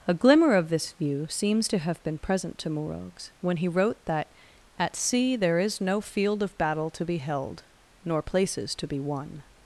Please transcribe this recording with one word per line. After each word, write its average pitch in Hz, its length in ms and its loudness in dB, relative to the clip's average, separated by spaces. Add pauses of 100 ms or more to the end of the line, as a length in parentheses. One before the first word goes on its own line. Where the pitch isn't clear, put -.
A 180 80 4
glimmer 285 400 8
of 165 140 4
this 165 220 -2
view 147 380 -4
seems 214 380 0
to 214 100 0
have 165 240 -2
been 156 160 -4
present 185 420 -4
to 160 120 -4
Morogues 165 600 -8 (100)
when 180 160 0
he 170 100 -2
wrote 185 380 0
that 156 260 -2 (480)
at - 160 -2
sea 254 400 2
there 170 240 2
is 208 200 0
no 196 220 0
field 202 400 0
of 196 160 -4
battle 156 320 0
to 170 160 -4
be 170 120 -2
held, 139 480 -6 (380)
nor 160 200 0
places - 520 0
to - 120 -8
be 143 120 -4
won. 143 440 -6 (220)